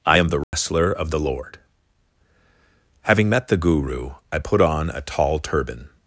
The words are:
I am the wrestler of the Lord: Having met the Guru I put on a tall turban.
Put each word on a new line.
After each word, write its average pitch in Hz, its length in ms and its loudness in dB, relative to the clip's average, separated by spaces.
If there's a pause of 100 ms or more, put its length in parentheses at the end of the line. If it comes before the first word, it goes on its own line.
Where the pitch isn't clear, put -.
I 80 140 6
am 87 140 4
the 78 100 0
wrestler 82 540 -2
of 80 180 -6
the 80 80 -2
Lord: 67 380 -6 (1400)
Having 107 280 2
met 123 200 0
the 101 80 4
Guru 67 540 0 (200)
I 80 80 -4
put 95 240 0
on 78 300 2
a 65 100 -8
tall 76 380 0
turban. 62 500 -6 (160)